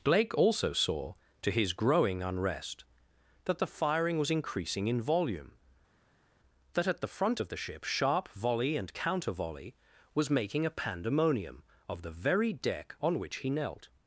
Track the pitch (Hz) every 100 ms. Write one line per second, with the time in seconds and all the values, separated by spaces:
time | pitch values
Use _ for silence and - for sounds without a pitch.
0 | - 180 226 - 196 - 82 71 - 78
1 | 69 - _ _ - 113 98 90 113 165
2 | 113 92 92 92 95 76 - - - _
3 | _ _ _ _ - 175 175 - 151 156
4 | 165 165 147 160 - - 85 - 104 120
5 | 117 170 156 85 67 - _ _ _ _
6 | _ _ _ _ _ _ _ - 180 175
7 | 107 - 202 240 95 120 - 76 - -
8 | 135 160 - 98 120 117 131 151 95 -
9 | 165 185 139 90 82 73 87 - _ -
10 | _ - 143 139 104 151 160 - - 90
11 | 98 147 160 127 80 65 _ - - 90
12 | 82 82 113 190 226 151 120 82 - -
13 | 160 156 87 - 131 143 127 - - _